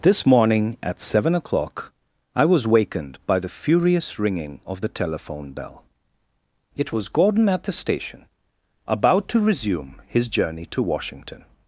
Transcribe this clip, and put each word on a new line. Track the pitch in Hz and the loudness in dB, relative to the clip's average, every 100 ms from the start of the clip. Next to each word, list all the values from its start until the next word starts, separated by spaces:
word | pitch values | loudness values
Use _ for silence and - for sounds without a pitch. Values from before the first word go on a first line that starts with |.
This | 175 208 | 4 4
morning | 139 127 110 110 107 110 | 6 6 6 2 0 -4
at | - - | -8 -4
seven | - 107 131 | 0 2 2
o'clock | 175 - 80 73 - - _ _ _ _ | -2 -2 -2 -2 -10 -14 _ _ _ _
I | - | 0
was | 156 175 | 2 2
wakened | 110 113 104 90 71 67 - | 4 2 2 -4 -8 -10 -2
by | 95 | -2
the | 87 | -2
furious | - - 170 175 175 - - | -6 0 2 2 0 -2 -2
ringing | 104 92 73 71 | -2 -2 -6 -12
of | - 95 | -10 -6
the | 104 | -6
telephone | - 85 78 - 73 71 | -4 -4 -4 -8 -10 -10
bell. | 67 67 - _ _ _ _ _ _ _ _ _ - | -12 -12 -16 _ _ _ _ _ _ _ _ _ -8
It | 143 | -4
was | 113 101 | -4 -2
Gordon | 151 196 208 156 | 2 2 2 0
at | 92 | 0
the | - | -2
station, | - - 78 - - _ _ _ _ _ _ - | -4 -2 -4 -6 -16 _ _ _ _ _ _ -6
about | 107 120 180 - | 2 4 2 2
to | 233 | 0
resume | 208 170 107 85 67 - _ | 0 0 -2 -4 -6 -18 _
his | 120 120 | -2 0
journey | - 85 82 85 | -2 -2 -4 -8
to | - | -4
Washington. | 98 76 - 67 - - _ _ | -2 -2 -4 -14 -16 -18 _ _